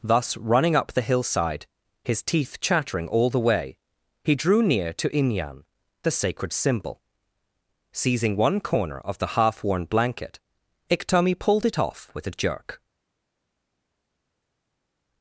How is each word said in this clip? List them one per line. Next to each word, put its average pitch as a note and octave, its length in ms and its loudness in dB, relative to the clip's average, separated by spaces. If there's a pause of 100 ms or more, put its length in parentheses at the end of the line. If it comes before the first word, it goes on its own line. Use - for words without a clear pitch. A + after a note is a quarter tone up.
Thus A2+ 340 2
running C3+ 380 2
up - 180 0
the A#2 120 0
hillside, F#2+ 600 -2 (360)
his A2+ 200 -2
teeth - 360 -2
chattering A2+ 480 -2
all A#2 220 2
the B2+ 100 0
way, G2+ 380 0 (460)
he D3+ 120 2
drew G3 280 2
near G2 300 2
to - 160 -2
Inyan, F#2 540 -2 (400)
the E3 80 0
sacred F#2+ 420 -4
symbol. A2 480 -2 (920)
Seizing A#2 440 0
one C#3 260 2
corner D#2+ 380 -2
of - 200 -8
the - 160 -4
half A2+ 280 2
worn F#2 220 0
blanket, A#2 540 -2 (500)
Iktomi F3+ 500 0
pulled G#3 280 2
it A3 120 0
off - 360 -4
with - 120 -10
a F#2+ 60 -4
jerk. - 480 -4 (2500)